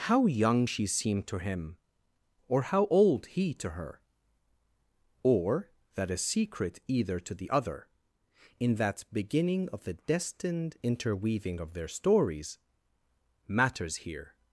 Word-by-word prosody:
How 245 +3 +6
young 120 - +4
she 115 -3 0
seemed 100 +1 0
to 95 - -5
him, 90 -3 -6 0.7
or 130 +1 +2
how 195 +7 +2
old 195 +4 +6
he 180 -6 -2
to 95 - -6
her; 80 -2 -11 1.2
or - - +3 0.2
that 95 -1 -3
a 90 - -3
secret 220 - -1
either 115 -8 0
to 90 - -9
the 90 0 -10
other, - - -1 0.7
in 120 -1 +2
that 105 -3 -1
beginning 165 - 0
of - - -11
the - - -6
destined 165 0 -3
interweaving 110 -6 -2
of 85 0 -10
their 85 -2 -6
stories, 135 - +2 0.9
matters 100 -8 +1
here. - - -12
110 Hz, 130 wpm, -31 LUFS, -, 1.2 s, How